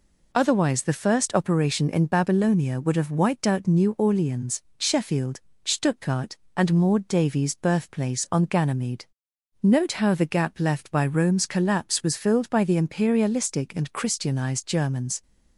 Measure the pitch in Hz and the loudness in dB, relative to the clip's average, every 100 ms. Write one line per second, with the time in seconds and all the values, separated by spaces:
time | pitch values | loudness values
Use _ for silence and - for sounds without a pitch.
0 | _ _ _ 240 269 226 160 131 - 147 | _ _ _ 0 2 4 2 0 -2 0
1 | 202 240 - 196 180 165 151 - 147 170 | 2 2 2 -2 0 0 0 0 0 2
2 | 160 180 180 190 214 196 135 127 156 160 | 2 2 2 2 2 2 0 -2 -2 -2
3 | 151 151 202 269 214 190 190 170 196 214 | -2 0 0 0 -2 0 2 2 2 0
4 | 214 202 151 123 123 - _ _ - 285 | 0 0 0 -2 -6 -8 _ _ -2 -2
5 | - 143 127 139 _ - - - 302 247 | 0 -2 -2 -8 _ -12 -8 -2 -2 -2
6 | - 131 135 - - - 180 170 180 214 | -4 -4 -4 -12 -8 0 2 4 4 2
7 | 196 185 156 143 143 - 180 175 - - | 0 0 0 0 -2 -2 0 0 -2 -6
8 | 131 127 - 170 170 180 147 131 123 123 | -4 -4 -2 0 2 0 0 -2 -4 -8
9 | - _ _ _ _ _ 196 269 349 - | -14 _ _ _ _ _ 2 4 2 0
10 | 208 180 165 180 160 - 160 147 - 151 | 0 2 0 0 -2 -2 -2 -2 -2 -2
11 | 143 160 170 190 - 185 185 196 - - | 0 2 2 0 0 -2 0 0 -2 -4
12 | 170 - 208 233 240 226 185 170 160 - | -4 -2 0 0 2 0 2 0 0 0
13 | 220 233 208 240 - 147 135 175 147 - | 0 2 0 -2 -4 -4 -6 -6 -6 -6
14 | 226 - 147 135 131 131 - 170 143 131 | -6 -4 -2 -2 -2 -6 -4 -2 -2 -2
15 | 123 - _ _ _ | -6 -8 _ _ _